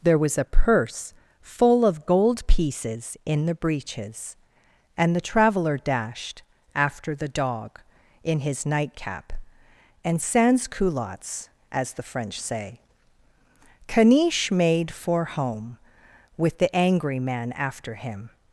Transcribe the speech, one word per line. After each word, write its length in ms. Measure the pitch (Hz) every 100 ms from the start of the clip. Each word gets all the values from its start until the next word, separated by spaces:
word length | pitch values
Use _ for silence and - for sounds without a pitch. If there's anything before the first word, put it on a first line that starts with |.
There 140 | 170 160
was 200 | 151 -
a 80 |
purse 680 | 131 - - 214 113 - - - _ _
full 440 | - - 240 240
of 220 | 226 156
gold 420 | - 180 220 240 -
pieces 680 | - 156 - 113 113 - -
in 220 | - 151 160
the 80 |
breeches, 840 | 165 165 147 - - 104 110 - - _ _ _ _ _ -
and 180 | 170
the 60 | 175
traveler 560 | - 220 220 196 160 143
dashed 680 | - 127 110 - - - _ _ _
after 400 | 143 143 - -
the 140 | 147 156
dog 520 | 147 131 117 110 - _ _ _ _
in 180 | 160 156
his 240 | 147 135
nightcap 680 | 147 147 143 - - 92 - - - - _ _ _ _
and 160 | 165 165
sans 460 | - 240 233 254 -
culottes, 840 | - 190 139 104 95 - - - _ _
as 200 | 135 127
the 100 | -
French 380 | - 131 107 -
say. 380 | - 113 101 120 _ _ _ _ _ _ _ _ - _ -
Caniche 640 | - 220 277 339 - -
made 400 | 185 170 165 165
for 340 | - - 170
home 520 | 165 - 131 110 113 120 _ _ _ - _ -
with 220 | 165 -
the 160 | 185
angry 440 | 180 180 180 156 131
man 320 | 127 123 -
after 420 | - 139 - -
him. 360 | - 123 101 107 _ _